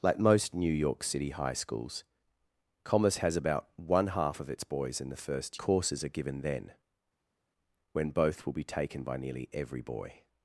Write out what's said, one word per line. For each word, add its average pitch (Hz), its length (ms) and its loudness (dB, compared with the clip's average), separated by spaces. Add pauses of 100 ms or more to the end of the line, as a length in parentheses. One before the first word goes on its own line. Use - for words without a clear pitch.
Like 92 140 4
most 107 380 6
New 85 180 2
York 76 300 0
City 71 260 -2
high 67 240 -2
schools, - 500 -6 (800)
Commerce 107 340 4
has 85 200 0
about 76 380 0
one 90 320 2
half 90 320 -2
of 69 100 -8
its - 140 -8
boys 67 360 -4
in 67 100 -6
the 65 140 -10
first 69 360 -6
courses 90 500 2
are 71 120 -8
given 69 260 -4
then, 67 320 -4 (1200)
when 78 180 0
both 78 340 2
will 69 80 -2
be 76 100 -6
taken 71 400 -6
by 64 140 -6
nearly 64 340 -6
every 65 300 -6
boy. 53 440 -12 (200)